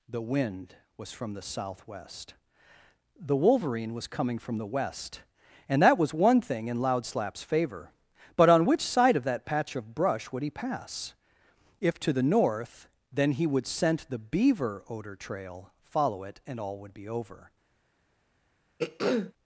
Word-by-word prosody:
The 120 -2 -6
wind 110 -7 -3 0.2
was - - -11
from 110 -5 -8
the 100 - -11
southwest; 95 0 -10 0.9
the 145 - +1
wolverine 135 - +3
was 115 - -7
coming 120 -2 -3
from 115 -1 -6
the 110 - -6
west, 100 - -6 0.5
and 135 +1 +3
that - - +9
was 160 -3 +1
one 225 +10 +6
thing 115 - -5
in 120 0 -3
Loud 125 -2 +1
Slap's 100 -3 -5
favor. 160 -1 -2 0.4
But 170 -1 +8
on 165 -1 +8
which 320 - +3
side 250 0 +5
of 125 - -1
that 125 -3 -3
patch 150 -1 -3
of 115 -3 -8
brush 110 +2 -1
would 130 +1 -5
he 150 - -3
pass? 250 - -7 0.7
If 170 -5 0
to 160 - +1
the 130 -2 0
north, 130 - +1 0.2
then 145 +1 +2
he 165 +4 0
would 135 -5 0
scent 160 -3 0
the 125 -2 -6
beaver 120 - +1
odor 110 -3 -10
trail, 95 0 -12
follow 95 - -1
it, 100 - -15
and 130 -4 -9
all 100 -2 -7
would 100 -1 -17
be 105 -2 -16
over. 115 -1 -9
125 Hz, 165 wpm, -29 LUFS, 110-155 Hz, 0.9 s, that